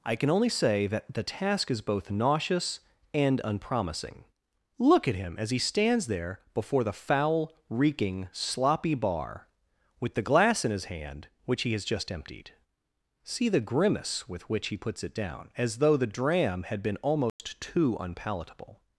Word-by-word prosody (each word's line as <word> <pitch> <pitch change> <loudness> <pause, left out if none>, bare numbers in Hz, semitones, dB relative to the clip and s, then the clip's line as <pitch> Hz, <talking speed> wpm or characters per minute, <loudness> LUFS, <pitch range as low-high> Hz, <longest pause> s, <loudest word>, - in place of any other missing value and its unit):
I 115 - 0
can 140 +6 +2
only 220 +8 +4
say 100 - +2
that 110 +1 -5
the 115 - -3
task 195 - -1
is 125 -5 -1
both 105 -2 -3
nauseous 150 - +1 0.3
and 140 -3 +3
unpromising. 100 -3 -4 0.5
Look 325 +8 +7
at - - +2
him 90 -3 -8
as 110 +2 -4
he 125 - +1
stands 220 - +3
there 90 +2 -4 0.2
before 120 +4 +1
the 105 -3 -3
foul, 155 +2 +1 0.2
reeking, 110 -8 0
sloppy 150 - +1
bar, 85 - -4 0.5
with - - -4
the - - 0
glass 200 - +5
in - - +1
his 100 -3 -3
hand, 75 -4 -11 0.2
which 125 0 0
he 120 - 0
has 105 -3 -3
just - - -2
emptied. - - -12 0.7
See 245 - -1
the 210 - +4
grimace 105 - 0
with 90 -1 -12
which 110 -3 -1
he - - -5
puts - - -7
it - - -8
down, - - -7
as 120 0 -1
though 150 0 +6
the 125 - +1
dram 125 - +1
had 105 -2 -6
been 105 -1 -2
almost 140 -5 -2
too - - +1
unpalatable. 90 0 -8
120 Hz, 170 wpm, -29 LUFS, 100-155 Hz, 0.7 s, Look